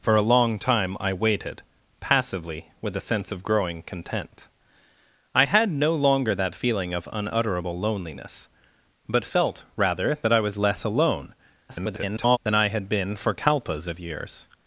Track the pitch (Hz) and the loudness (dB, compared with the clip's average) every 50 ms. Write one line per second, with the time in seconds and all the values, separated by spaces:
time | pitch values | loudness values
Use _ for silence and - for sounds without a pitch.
0 | - 123 110 107 104 110 120 123 120 117 110 104 - - 120 110 95 92 98 - | 4 6 4 4 6 6 6 4 4 2 0 -2 0 2 2 2 2 -2 -4 -2
1 | - 98 98 90 110 110 107 95 - 80 - - - _ _ _ _ _ _ _ | -2 -2 -2 2 2 0 0 0 -4 -10 -10 -12 -18 _ _ _ _ _ _ _
2 | - - 139 135 127 - - 87 80 85 80 78 - _ _ _ - 104 92 98 | 0 2 2 2 2 -2 -6 -6 -6 -6 -10 -10 -12 _ _ _ -8 -6 -4 -6
3 | - - 117 104 98 - 101 90 95 - 110 107 95 87 85 82 - - - 87 | -4 -2 -4 -4 -2 -6 -8 -8 -2 0 0 0 0 -2 -6 -8 -10 -10 -10 -10
4 | 85 - - 104 - - _ - - _ _ _ _ _ _ _ _ _ _ _ | -8 -6 -6 -6 -6 -8 _ -20 -20 _ _ _ _ _ _ _ _ _ _ _
5 | _ _ _ _ _ _ _ 123 139 131 170 214 226 208 156 139 147 156 165 151 | _ _ _ _ _ _ _ 2 2 4 4 2 2 2 0 0 2 2 2 4
6 | 139 139 135 135 131 110 101 92 95 92 - - - 123 113 101 90 90 87 87 | 4 4 4 4 2 0 0 0 0 -2 -2 -2 -2 0 0 0 -2 -2 -4 -4
7 | - - - 107 101 98 - 117 113 110 92 90 85 90 85 90 98 110 110 98 | -4 -4 -6 -6 -4 -2 0 0 0 0 -2 -2 -2 -4 -4 -2 -2 -2 -2 -2
8 | 87 82 73 67 - - - - - _ _ _ _ _ _ _ _ _ _ _ | -6 -8 -10 -12 -12 -14 -14 -16 -18 _ _ _ _ _ _ _ _ _ _ _
9 | _ - 113 120 - - - 180 165 117 92 - - _ _ - 101 92 87 85 | _ -2 -2 0 -2 0 0 0 0 0 -2 -8 -18 _ _ 0 2 2 2 0
10 | 92 120 151 - - 113 117 113 107 107 101 104 101 101 101 - - 110 107 127 | 0 -2 -2 0 2 4 4 4 2 0 0 2 2 2 2 0 -2 -2 0 2
11 | 165 156 104 73 65 - - _ _ _ _ _ _ _ - 87 92 107 92 92 | 2 2 0 -2 -6 -12 -18 _ _ _ _ _ _ _ -8 -6 -6 -6 -4 -4
12 | 95 98 104 110 - 120 127 - _ 110 107 107 107 101 104 110 98 98 110 101 | -4 -4 -4 0 4 4 4 4 _ 2 2 4 2 2 0 -2 -2 0 0 0
13 | 92 95 104 - - 117 98 - - 147 151 139 - - 80 76 80 87 80 87 | 0 -2 -4 0 0 -2 -2 2 2 2 2 2 -2 -4 -6 -4 -4 -6 -8 -6
14 | 87 82 78 - - - - - - _ _ _ _ | -8 -8 -8 -8 -8 -10 -12 -16 -18 _ _ _ _